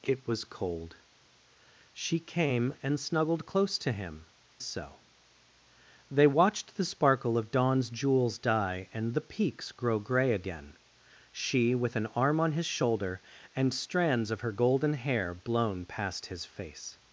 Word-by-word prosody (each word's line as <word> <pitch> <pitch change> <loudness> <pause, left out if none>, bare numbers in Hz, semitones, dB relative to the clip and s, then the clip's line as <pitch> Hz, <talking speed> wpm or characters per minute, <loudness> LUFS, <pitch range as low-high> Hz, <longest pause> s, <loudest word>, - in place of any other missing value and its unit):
It 135 -1 -1
was 115 -1 -1
cold. 85 -5 -7 1.0
She 165 - -1
came 140 -7 0
and 145 +2 -1
snuggled 160 +3 0
close 195 0 +1
to 135 - -1
him, 85 -8 -8 0.4
so - - -8 1.1
they 145 +2 +8
watched 175 +10 +3
the 190 - 0
sparkle 135 -9 +3
of 115 -1 -2
dawn's 130 -2 +2
jewels 125 -1 +2
die 95 -5 0
and 115 +1 -3
the 150 - +1
peaks 200 - -3
grow 115 -3 0
gray 125 +4 +2
again, 85 -8 -6 0.6
she 125 -1 +2
with 120 -1 -1
an 110 0 0
arm 140 +6 +3
on 165 -1 +2
his 170 +2 -1
shoulder 100 -10 0 0.3
and 130 -1 +2
strands 130 - +1
of 110 - -3
her 120 -1 -2
golden 130 +7 +3
hair 120 -10 -1
blown 105 -1 -1
past - - -5
his - - -8
face. - - -12
125 Hz, 145 wpm, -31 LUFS, 110-145 Hz, 1.1 s, they